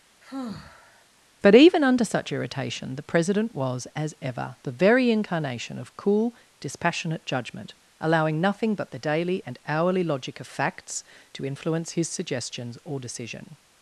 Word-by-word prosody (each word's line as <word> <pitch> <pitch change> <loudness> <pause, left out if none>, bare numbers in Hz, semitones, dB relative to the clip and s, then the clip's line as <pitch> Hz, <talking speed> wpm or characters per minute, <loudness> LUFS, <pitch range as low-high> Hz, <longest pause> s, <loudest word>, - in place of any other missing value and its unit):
But 200 +3 +11
even 340 +4 +10
under 255 -3 +4
such 185 - -3
irritation 130 -1 -6
the 150 - -10
President 205 +6 +1
was, 125 -3 -5
as 155 0 -5
ever, 130 -1 -7
the 145 - -7
very 230 - +5
incarnation 165 - -3
of 125 - -14
cool, 220 +4 +1 0.2
dispassionate 165 +3 -3
judgment, 130 -5 -6 0.3
allowing 155 -1 +2
nothing 200 +2 0
but - - -8
the 130 - -10
daily 170 +5 -1
and 125 0 -12
hourly 180 +5 +1
logic 140 -5 -5
of - - -13
facts - - -4 0.3
to - - -10
influence 160 +4 -4
his 165 -2 -1
suggestions 125 -7 -6
or 140 -5 -8
decision. 120 -1 -11
160 Hz, 145 wpm, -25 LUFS, 135-200 Hz, 0.3 s, But